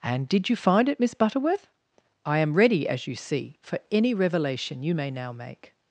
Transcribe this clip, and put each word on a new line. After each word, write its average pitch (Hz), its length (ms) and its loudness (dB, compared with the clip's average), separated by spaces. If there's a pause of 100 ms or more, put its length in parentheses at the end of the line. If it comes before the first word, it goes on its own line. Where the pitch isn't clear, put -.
"And 123 240 -2
did 190 220 2
you 240 60 4
find 208 340 4
it, 285 100 -4
Miss 240 140 0
Butterworth? 269 540 0 (580)
I 151 140 0
am 151 140 0
ready, 214 340 4
as 123 200 -4
you 131 80 -6
see, 123 460 -6
for - 180 -6 (120)
any 220 220 2
revelation 156 720 -2
you 170 120 0
may 139 160 -4
now 127 200 -8
make." 120 420 -16 (160)